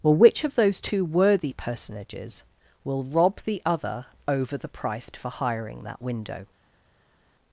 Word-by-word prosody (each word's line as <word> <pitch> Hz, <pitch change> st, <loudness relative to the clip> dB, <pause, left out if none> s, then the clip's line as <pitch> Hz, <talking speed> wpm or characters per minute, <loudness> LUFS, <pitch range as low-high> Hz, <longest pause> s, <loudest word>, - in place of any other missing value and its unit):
Well, 150 Hz, -1 st, +6 dB
which 235 Hz, -, +8 dB
of 300 Hz, -2 st, -2 dB
those 200 Hz, -5 st, +4 dB
two 195 Hz, -3 st, 0 dB
worthy 180 Hz, -3 st, +3 dB
personages 110 Hz, -5 st, -2 dB, 0.4 s
will 135 Hz, 0 st, -3 dB
rob 165 Hz, +8 st, +3 dB
the 210 Hz, -4 st, -3 dB
other 160 Hz, -7 st, -2 dB, 0.2 s
over 140 Hz, -1 st, -1 dB
the -, -, -10 dB
price 110 Hz, +3 st, -3 dB
for 125 Hz, -, -8 dB
hiring 115 Hz, -, -5 dB
that -, -, -11 dB
window 110 Hz, -6 st, -7 dB
140 Hz, 145 wpm, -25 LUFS, 120-185 Hz, 0.4 s, which